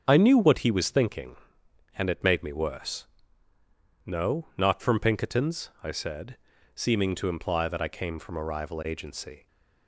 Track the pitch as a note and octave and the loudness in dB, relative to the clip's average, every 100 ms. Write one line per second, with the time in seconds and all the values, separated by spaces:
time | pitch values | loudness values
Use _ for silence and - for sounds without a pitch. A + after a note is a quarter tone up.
0 | - D3 G#3+ C4 F3+ - A#2+ F#2+ E2+ C#3 | 6 6 8 8 6 4 4 2 2 2
1 | A2+ - B1 - _ _ _ _ _ - | 0 -2 -12 -18 _ _ _ _ _ -4
2 | F#2 F2 F#2 F2 D2+ C#2+ D#2 C2+ - - | -2 0 2 0 -2 -4 -4 -4 -12 -12
3 | - _ _ _ _ _ _ _ _ _ | -14 _ _ _ _ _ _ _ _ _
4 | - E2+ F2+ D#3 - - G2 - - A2 | -8 -4 -2 -4 -8 0 0 2 0 2
5 | A2+ G#2+ - A#2+ D3+ E3 - _ D#2+ - | 0 0 -2 -2 -2 -6 -12 _ -10 -8
6 | E2+ D2+ G#2+ - _ _ _ - - G#2+ | -8 -10 -14 -16 _ _ _ -6 -2 2
7 | F#2+ F2+ F#2+ E2+ - E2+ E2 E2 D#2+ - | 0 0 -4 -4 -2 -2 -2 -4 -6 -6
8 | F2+ D#2+ - E2 D#2 D2+ D2+ D#2+ D#2+ D#2+ | -8 -8 -8 -8 -6 -6 -8 -8 -8 -8
9 | D#2 - - D2 _ _ _ _ | -10 -14 -16 -18 _ _ _ _